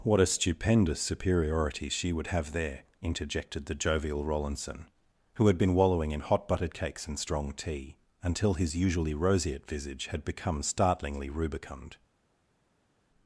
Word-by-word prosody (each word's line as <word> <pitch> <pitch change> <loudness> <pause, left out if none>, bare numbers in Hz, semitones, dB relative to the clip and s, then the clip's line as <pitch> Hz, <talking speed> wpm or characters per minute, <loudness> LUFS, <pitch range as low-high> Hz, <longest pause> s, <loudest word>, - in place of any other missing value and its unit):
"What 105 -3 +5
a 95 - +9
stupendous 90 -1 +3
superiority 80 -4 0
she 90 - -1
would 80 -2 -3
have 80 -5 -2
there/" 80 -6 -4 0.2
interjected 75 -3 -4
the - - -4
jovial 75 -2 0
Rollinson, 75 -2 -4 0.5
who 110 - +4
had 100 -5 +6
been 95 -3 +4
wallowing 90 -4 +5
in 75 -1 -4
hot - - +1
buttered - - -1
cakes - - -6
and 75 -2 -6
strong 75 -2 -3
tea, 70 -4 -8 0.3
until 90 +3 +2
his 85 -5 -1
usually 85 -3 +1
roseate 90 +4 +1
visage 70 -4 -6
had - - -7
become 70 - -3
startlingly 70 -5 +1
rubicund. 80 +1 -7
80 Hz, 145 wpm, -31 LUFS, 75-90 Hz, 0.5 s, a